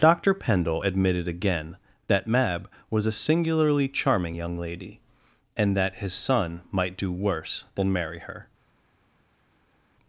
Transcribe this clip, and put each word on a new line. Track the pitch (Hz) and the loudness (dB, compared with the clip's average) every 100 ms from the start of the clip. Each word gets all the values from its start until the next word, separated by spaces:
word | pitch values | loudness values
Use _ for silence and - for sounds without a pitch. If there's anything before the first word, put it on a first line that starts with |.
Doctor | 156 175 - | 4 4 0
Pendle | 196 - 95 82 80 | 0 2 2 2 0
admitted | 95 95 95 90 87 | 0 2 2 2 -2
again | 85 101 85 78 87 _ _ - | -2 0 0 -4 -14 _ _ 0
that | 98 - | 0 2
Mab | 123 110 87 98 - _ | 0 0 -2 -8 -20 _
was | 110 107 | 0 0
a | |
singularly | 107 - 165 165 160 151 147 135 | 0 0 0 2 0 2 2 0
charming | - 143 107 85 | -2 0 0 0
young | 85 85 87 | -4 -4 -4
lady, | 85 87 107 110 _ _ _ _ _ - | -4 -6 -12 -16 _ _ _ _ _ 0
and | 101 98 | 2 2
that | 95 - | 0 -2
his | 101 | -4
son | - - 127 85 82 - | -2 2 2 0 -6 -4
might | 95 92 95 | -2 -2 -2
do | 95 | -4
worse | 90 101 82 - - - | 0 0 -2 -6 -12 -8
than | - 98 | -2 0
marry | 92 82 85 | 0 -2 -8
her. | - - - _ _ _ _ _ _ _ _ _ _ _ _ _ _ _ | -12 -14 -18 _ _ _ _ _ _ _ _ _ _ _ _ _ _ _